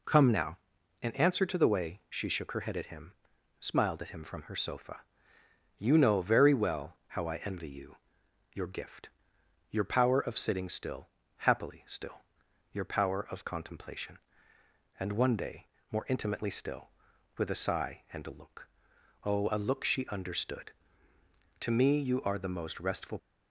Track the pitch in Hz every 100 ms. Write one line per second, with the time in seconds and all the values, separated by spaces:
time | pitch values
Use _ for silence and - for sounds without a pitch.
0 | - 151 131 98 78 92 _ _ _ _
1 | 117 120 165 - 185 175 143 101 82 90
2 | _ - 101 - 95 110 107 92 - 76
3 | 85 _ _ _ _ _ - 135 104 82
4 | - 85 78 80 - 98 - 73 - -
5 | _ _ _ - _ _ _ _ 107 156
6 | 127 101 90 113 143 135 98 78 71 _
7 | _ - 85 82 101 90 78 69 69 -
8 | _ _ _ _ _ 101 90 92 - -
9 | - _ _ _ _ _ _ 107 104 127
10 | 123 131 123 - - 92 92 - 80 67
11 | - _ _ _ - 120 76 - - -
12 | - - _ _ _ _ _ 101 95 -
13 | 95 95 - 92 - 82 - 82 - -
14 | - 87 _ _ _ _ _ _ _ _
15 | 101 101 127 107 73 82 _ _ _ 107
16 | - 127 104 104 104 - - 65 - _
17 | _ _ _ - 95 95 - 85 67 -
18 | _ 78 76 - - - - _ _ _
19 | _ _ 104 101 104 107 104 135 - -
20 | 127 98 90 85 - 69 - - _ _
21 | _ _ _ _ _ _ - 117 135 147
22 | 135 127 - 98 92 90 82 - 90 92
23 | - 104 _ _ _